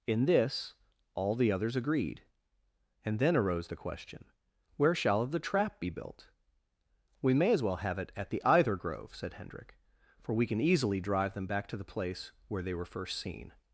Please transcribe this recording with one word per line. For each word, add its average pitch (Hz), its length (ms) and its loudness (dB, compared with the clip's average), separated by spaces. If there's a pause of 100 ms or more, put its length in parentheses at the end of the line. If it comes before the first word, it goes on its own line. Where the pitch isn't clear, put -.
In 117 180 2
this 139 480 2 (400)
all 98 220 -2
the 120 160 4
others 104 240 0
agreed; 123 480 -2 (800)
and 107 140 -2
then 160 160 4
arose 92 320 2
the - 80 -6
question. - 500 -12 (520)
Where 156 180 4
shall 110 300 2
the 151 140 -4
trap 202 400 -2
be 90 100 -4
built? - 400 -12 (920)
"We 131 120 4
may 170 180 4
as 185 100 4
well 95 160 0
have 95 220 -2
it 87 160 -6
at 101 140 -6
the - 140 -4
either 131 320 6
grove," 78 400 -8
said - 180 -8
Hendrik, - 440 -14 (420)
"for - 140 -4
we 113 140 2
can 107 120 0
easily 127 400 4
drive 95 340 0
them 95 140 -6
back 101 200 -2
to 113 100 -8
the 98 60 -8
place 92 480 -6 (160)
where 95 140 -2
they 92 120 -4
were 87 120 -4
first - 320 -8
seen." - 360 -10 (200)